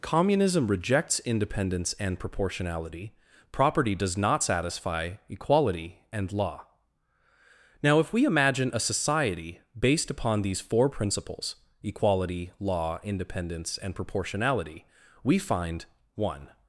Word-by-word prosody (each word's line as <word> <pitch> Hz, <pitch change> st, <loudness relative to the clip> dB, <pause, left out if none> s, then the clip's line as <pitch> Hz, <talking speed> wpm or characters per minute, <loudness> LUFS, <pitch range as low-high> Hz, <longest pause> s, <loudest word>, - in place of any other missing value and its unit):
Communism 180 Hz, -1 st, +4 dB
rejects 105 Hz, -, +2 dB
independence 100 Hz, -6 st, -1 dB
and 95 Hz, -3 st, -4 dB
proportionality; 90 Hz, 0 st, -6 dB, 0.4 s
property 105 Hz, -, +3 dB
does 95 Hz, 0 st, -2 dB
not 105 Hz, +10 st, +3 dB
satisfy 85 Hz, 0 st, -1 dB
equality 95 Hz, -, 0 dB
and 100 Hz, -4 st, -5 dB
law. 100 Hz, -3 st, -3 dB, 1.2 s
Now, 145 Hz, +1 st, +7 dB
if 160 Hz, +2 st, +1 dB
we 235 Hz, +5 st, +4 dB
imagine 135 Hz, -, +4 dB
a 115 Hz, -, -1 dB
society 105 Hz, -, +1 dB, 0.2 s
based 140 Hz, +8 st, +3 dB
upon 115 Hz, -7 st, -1 dB
these 95 Hz, -1 st, -2 dB
four 115 Hz, +7 st, +3 dB
principles, 105 Hz, -7 st, -4 dB, 0.3 s
equality, 90 Hz, -4 st, 0 dB
law, 85 Hz, -4 st, -2 dB
independence, 90 Hz, -4 st, -5 dB
and 95 Hz, -2 st, -8 dB
proportionality, -, -, -3 dB, 0.4 s
we 145 Hz, +10 st, +5 dB
find: 85 Hz, -, -3 dB, 0.3 s
one. 70 Hz, 0 st, -4 dB
100 Hz, 110 wpm, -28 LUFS, 90-130 Hz, 1.2 s, Now